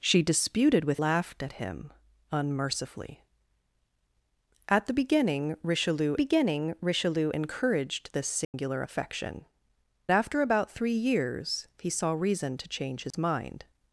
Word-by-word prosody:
She 180 -3 +6
disputed 170 - +4
with 150 0 0
laughed 160 -1 0
at 135 - -9
him 95 -2 -8 0.4
unmercifully. 140 -2 -3 1.4
At 205 +1 +4
the 260 - -1
beginning 245 - +2
Richelieu 160 -3 +1
beginning 245 - +2
Richelieu 170 -3 +1
encouraged 155 - -2
this 140 -1 -2
singular 135 -3 -2
affection. - - -6 0.7
After 230 +9 +3
about 225 -7 +2
three 230 -1 -1
years 225 - -1
he 175 - -4
saw 165 -1 0
reason 160 -6 -1
to 175 - -10
change 135 -6 -6
his 140 +5 -9
mind. 165 -3 -2
165 Hz, 120 wpm, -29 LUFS, 145-205 Hz, 1.4 s, She